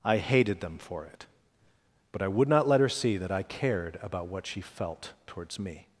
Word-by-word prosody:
I 110 -1 +4
hated 125 -3 +3
them 80 -2 -8
for - - -10
it, - - -18 0.9
but 105 - -7
I 95 - 0
would 115 +8 +3
not 150 -1 +6
let 140 -1 +7
her 135 - +5
see 120 -5 +1
that 90 +1 -6
I 95 0 -1
cared 95 - -3
about 90 -2 -7
what 95 +1 -8
she - - -6
felt - - -9
towards 85 +4 -11
me. 95 -6 -9
100 Hz, 210 wpm, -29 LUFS, 90-130 Hz, 0.9 s, let